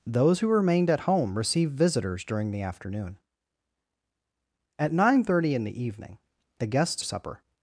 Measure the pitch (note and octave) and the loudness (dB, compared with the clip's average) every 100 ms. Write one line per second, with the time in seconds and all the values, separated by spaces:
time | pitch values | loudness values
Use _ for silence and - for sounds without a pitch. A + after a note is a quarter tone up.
0 | - A#2+ C#3+ F3+ A3 G#3+ F#3 F3 F3 D#3 | -2 2 4 4 2 2 4 2 2 2
1 | - F#3 A2 G2+ A2+ E3 E3 C#3 F3 C3 | 2 0 0 -2 -2 0 -2 2 2 2
2 | F#2+ F2+ - A2 G#2+ G2+ F#2+ F2+ G2 G#2 | -2 -6 -4 -4 -2 -4 -6 -8 -8 -8
3 | F#2 F#2+ _ _ _ _ _ _ _ _ | -8 -12 _ _ _ _ _ _ _ _
4 | _ _ _ _ _ _ _ - D3+ E3 | _ _ _ _ _ _ _ -6 -2 2
5 | A3 C4+ A3+ F3 D#3+ C3 G#2 G2+ A#2+ G#2 | 4 4 4 2 2 0 -2 -4 -6 -8
6 | - - _ _ _ _ A2 B2+ E3+ - | -16 -18 _ _ _ _ 0 0 0 -2
7 | - G2+ D2+ - _ _ | -8 -8 -10 -14 _ _